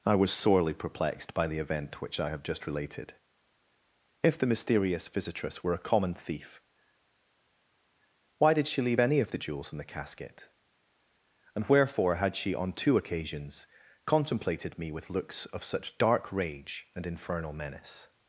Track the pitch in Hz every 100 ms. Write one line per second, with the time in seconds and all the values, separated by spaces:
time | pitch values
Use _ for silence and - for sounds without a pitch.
0 | - 101 95 - 107 95 80 76 82 -
1 | 78 - - - 82 78 76 78 73 -
2 | - - 76 76 71 80 - 73 73 -
3 | - - _ _ _ _ _ _ _ _
4 | _ _ 160 147 127 113 - 110 95 85
5 | - 98 92 - 78 - 90 85 - 110
6 | 92 85 - 73 - - _ _ _ _
7 | _ _ _ _ _ _ _ _ _ _
8 | _ _ _ _ 156 156 143 - 123 120
9 | 123 147 110 85 - 71 71 73 73 78
10 | 71 - 64 - - _ _ _ _ _
11 | _ _ _ _ _ - 107 143 135 -
12 | 90 85 95 - 101 65 92 - 147 120
13 | - 82 78 76 73 - - - - _
14 | - 156 147 120 - 82 87 - 82 78
15 | - 90 - - - 92 - 90 - -
16 | 113 117 - 95 85 71 69 - - 90
17 | 87 85 - 87 80 76 73 69 - -
18 | - _